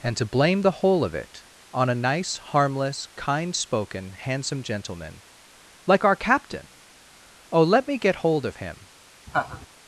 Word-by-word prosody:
And 120 -2 -3
to 125 - 0
blame 145 - +3
the 195 -4 +3
whole 190 -4 +3
of - - -3
it - - -10 0.3
on 130 0 +1
a 125 - +1
nice, 135 +9 -1
harmless, 140 -1 -1
kind 160 +5 -3
spoken, 95 - -4
handsome 130 +6 -5
gentleman, 90 - -9 0.6
like 190 +2 +5
our 200 -1 +6
Captain! 260 +9 0 0.8
Oh, 165 -1 +6
let 225 - +4
me 285 -1 -2
get 200 -6 +2
hold 155 -5 0
of - - -6
him!" - - -13
140 Hz, 150 wpm, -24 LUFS, 125-185 Hz, 0.8 s, our